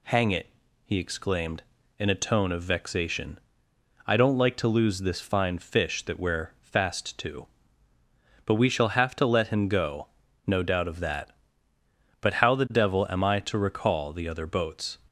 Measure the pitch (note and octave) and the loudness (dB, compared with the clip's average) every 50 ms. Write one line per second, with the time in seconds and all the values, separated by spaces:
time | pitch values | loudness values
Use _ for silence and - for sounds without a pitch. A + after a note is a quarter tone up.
0 | _ - - A#2+ A#2 G#2+ F#2 E2 - - _ _ _ _ _ _ _ _ G#2 F#2 | _ 0 2 2 2 2 0 -2 -4 -10 _ _ _ _ _ _ _ _ -2 -2
1 | E2+ - - - - G2+ F#2 F2 E2 D#2+ D#2+ D#2 - _ _ _ _ _ _ _ | -2 -4 -10 -6 -2 -2 -2 0 -2 -4 -6 -10 -12 _ _ _ _ _ _ _
2 | G#2 G2+ G2 - - - - G#2+ G2 F2+ F2 E2+ E2+ F2+ F2+ E2+ _ - - F#2 | 0 0 0 0 0 0 0 0 2 0 -2 -4 -2 -2 -2 -2 _ -4 -4 -4
3 | E2+ D#2+ - - - C#2+ D2+ - _ _ _ _ _ _ _ _ _ _ _ _ | -2 -2 -6 -8 -8 -10 -12 -16 _ _ _ _ _ _ _ _ _ _ _ _
4 | - - G#2 A2+ B2 C#3 C3+ B2+ B2+ B2+ B2+ - - A#2 A2 A2+ A2+ A2 F#2+ F#2+ | -2 0 4 4 4 4 4 4 2 2 2 0 0 2 4 4 2 2 0 0
5 | G2 F#2 F2 - - - - G2 F#2+ F2+ F2+ E2+ - - - A#2 F2 D#2 - - | -2 -4 -4 -4 -4 -2 0 0 0 0 -2 -6 -8 0 0 0 0 0 -4 -8
6 | - - E2 E2+ F2 F2 E2+ D#2+ D#2+ - _ _ _ _ - G#2+ F#2+ F2+ - - | -6 -8 -6 -2 -2 -2 -2 -2 -4 -8 _ _ _ _ 0 0 0 0 -4 -8
7 | - - - - - D#2+ C#2+ B1+ - _ _ _ _ _ _ _ _ _ _ _ | -10 -10 -14 -10 -10 -10 -10 -10 -16 _ _ _ _ _ _ _ _ _ _ _
8 | _ _ _ _ _ _ _ _ _ - G#2+ G#2+ B2 C3 - - A#2 G#2+ - B2 | _ _ _ _ _ _ _ _ _ 0 2 4 4 2 4 2 0 2 4 2
9 | B2+ C3 - - D3 A#2+ A#2 A2+ A2 - A2+ G#2+ G2+ G2 G2+ F#2+ E2 D2+ C#2+ D2 | 0 0 0 0 2 4 4 2 2 2 0 0 0 2 2 0 0 0 -4 -8
10 | - _ _ _ _ _ _ _ _ - G2 F#2 F2+ F2 F#2 F2+ F2 F2 E2 F2 | -12 _ _ _ _ _ _ _ _ 0 0 0 0 0 0 0 -2 -4 -6 -6
11 | F2 D#2 D2 C#2+ - - _ _ _ _ _ _ _ _ _ _ _ _ _ _ | -6 -4 -4 -6 -8 -12 _ _ _ _ _ _ _ _ _ _ _ _ _ _
12 | _ _ _ _ - G#2+ F#2+ - - A#2+ C3 C3+ C3+ - A2+ A#2+ G#2+ G2 F#2+ F#2+ | _ _ _ _ -2 -2 2 4 4 4 4 2 0 0 2 2 2 4 2 0
13 | G2+ - F#2 F#2 F#2+ G2+ G2+ G2+ - - - G#2+ G2+ F#2+ - - - A2+ F2 D#2 | 0 0 0 0 2 2 2 0 -2 -4 -2 -2 -2 -2 -4 0 0 0 0 0
14 | D2 D2 D#2 F2 E2+ E2 E2 E2 D#2+ D#2+ - F#2+ E2+ D#2+ - - - - - _ | -2 -6 -8 -6 -6 -6 -6 -8 -8 -4 -2 -2 -2 -4 -6 -10 -12 -12 -12 _
15 | _ _ | _ _